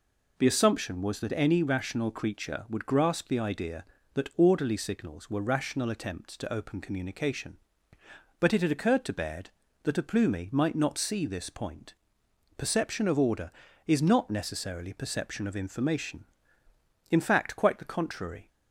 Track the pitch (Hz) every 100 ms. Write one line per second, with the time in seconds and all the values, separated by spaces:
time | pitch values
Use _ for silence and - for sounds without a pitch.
0 | _ _ _ _ 127 - 214 170 - 90
1 | 101 104 107 - 147 170 147 131 - 120
2 | 113 - 113 101 - 76 110 110 - 135
3 | 165 165 - 123 107 95 85 80 - _
4 | _ - 139 - 175 185 131 107 - 98
5 | 85 80 - 104 101 131 - 135 120 113
6 | 104 82 - - - 113 - 95 - 95
7 | 92 - 147 123 - 87 _ _ _ -
8 | - - _ _ 170 214 170 143 220 262
9 | - 98 80 80 95 _ _ _ 151 147
10 | 175 220 208 87 90 135 160 156 151 -
11 | - 214 131 92 - - 98 78 - _
12 | _ _ _ _ _ - 135 220 - -
13 | 202 143 127 107 80 - - _ - 151
14 | 156 240 - 104 - - 98 87 90 -
15 | 135 113 - - 101 101 95 - 139 156
16 | - - - _ _ _ _ _ _ _
17 | _ 165 - 196 - - 202 - - -
18 | - - 90 92 - _ _